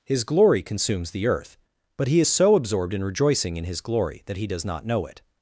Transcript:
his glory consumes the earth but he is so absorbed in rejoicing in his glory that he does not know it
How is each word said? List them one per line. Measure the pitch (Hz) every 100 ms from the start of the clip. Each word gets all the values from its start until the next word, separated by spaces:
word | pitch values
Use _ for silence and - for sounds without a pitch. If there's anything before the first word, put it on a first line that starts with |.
his | - 135
glory | 113 160 214 110
consumes | - 104 - 95 85
the | 95 110
earth | 82 - _ _ _ _
but | - 135
he | 165
is | 156
so | - 190 208
absorbed | 113 101 90
in | 98
rejoicing | 98 95 143 139 92 82
in | 82
his | 85
glory | - 117 85 - -
that | 95
he | 104
does | 90
not | 92 82 113
know | 117 78
it | - _ _